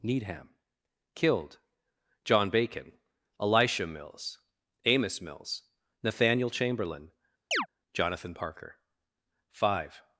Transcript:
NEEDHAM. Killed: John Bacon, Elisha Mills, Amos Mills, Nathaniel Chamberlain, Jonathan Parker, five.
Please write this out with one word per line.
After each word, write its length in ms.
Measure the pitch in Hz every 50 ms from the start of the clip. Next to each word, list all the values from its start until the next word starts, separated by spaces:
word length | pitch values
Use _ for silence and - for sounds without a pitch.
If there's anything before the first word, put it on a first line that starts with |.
| -
NEEDHAM. 460 | 113 127 131 107 98 85 73 - - _ _ _ _ _ _ _ _ _ _ _ _ _
Killed: 460 | - - 160 131 90 76 71 - _ _ _ _ _ _ _ _ _ _ _ _ _ _
John 240 | - 117 104 101 95
Bacon, 440 | - 113 117 - - 76 67 - - _ _ _ _ _ _ _ _ _
Elisha 460 | 104 104 107 113 120 120 - - 95
Mills, 540 | 82 80 76 73 - - - - - - _ _ _ _ _ _ _ _ _ _
Amos 380 | 117 123 135 117 95 - -
Mills, 420 | 90 80 73 - - - - - _ _ _ _ _ _ _ _ -
Nathaniel 460 | 110 - - 120 113 120 123 127 120
Chamberlain, 640 | - - 127 123 123 113 101 85 78 71 76 85 _ _ _ _ _ _ _ _ - - - - _ _ _ _ _
Jonathan 400 | - 87 87 90 - - 90
Parker, 460 | 85 - - 80 - - - - - _ _ _ _ _ _ _ _ _ _ _ _ _ _ _
five. 540 | _ - 110 104 101 87 78 71 - - _ _ _